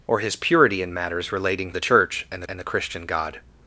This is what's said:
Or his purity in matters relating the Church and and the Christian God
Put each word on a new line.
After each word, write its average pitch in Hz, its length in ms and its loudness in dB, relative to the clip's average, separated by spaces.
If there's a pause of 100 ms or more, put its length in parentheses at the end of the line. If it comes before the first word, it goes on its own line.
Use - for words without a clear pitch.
Or 110 120 2
his 104 160 -4
purity 120 460 4
in 90 140 -6
matters 87 360 -4
relating 95 400 -2
the 90 100 -4
Church - 500 4
and 92 160 -10
and 92 140 -10
the - 80 -10
Christian 90 380 -6
God 80 340 -4 (280)